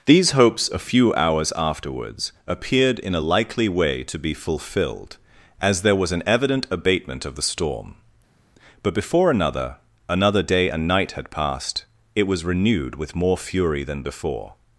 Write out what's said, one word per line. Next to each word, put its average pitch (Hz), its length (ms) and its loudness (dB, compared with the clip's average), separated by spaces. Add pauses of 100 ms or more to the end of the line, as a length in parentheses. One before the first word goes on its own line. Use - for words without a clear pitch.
These 170 240 8
hopes 120 380 4
a 92 100 -6
few 120 340 2
hours 78 420 0
afterwards 67 760 -6 (160)
appeared 127 500 0
in 92 160 -6
a 82 80 0
likely 104 480 0
way 76 380 0
to - 120 -10
be 78 160 -4
fulfilled, 71 840 -4 (440)
as 95 200 2
there 101 140 4
was 90 180 0
an 87 120 -2
evident 131 460 2
abatement 87 540 -2
of 67 100 -8
the 73 60 -8
storm; 62 540 -6 (880)
but 95 100 0
before 165 380 2
another 65 460 -2 (300)
another 98 360 2
day 92 260 2
and 80 160 -4
night 90 280 0
had - 180 -12
passed, 71 520 -6 (300)
it 101 140 0
was 90 160 -2
renewed 90 500 0
with 76 220 -8
more 90 220 0
fury 80 440 -2
than 69 220 -8
before. 64 500 -8 (240)